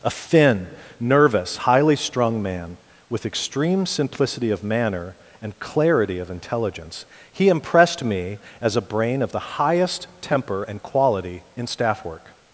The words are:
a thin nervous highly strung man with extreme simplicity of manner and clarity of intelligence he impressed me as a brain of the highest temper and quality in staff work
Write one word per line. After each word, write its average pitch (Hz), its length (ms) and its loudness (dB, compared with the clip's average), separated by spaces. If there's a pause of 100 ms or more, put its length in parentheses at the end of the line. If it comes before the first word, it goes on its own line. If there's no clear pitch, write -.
a - 60 -2
thin 120 580 4 (320)
nervous 120 580 2
highly 143 380 4
strung 117 460 -2
man 90 360 -6 (320)
with 117 160 -6
extreme 170 600 -2
simplicity 131 640 -2
of 98 120 -2
manner 104 520 -2 (260)
and 107 180 -12
clarity 135 580 2
of 90 140 -8
intelligence 90 760 -8 (260)
he 196 180 2
impressed 170 540 4
me 101 340 -2 (240)
as 110 140 0
a 117 60 2
brain 113 400 -2
of 110 100 -2
the 107 80 -4
highest 170 680 -2 (140)
temper 104 420 -2
and 104 200 -10
quality 95 600 0 (140)
in 120 100 -6
staff 110 400 -2
work 80 280 -14 (200)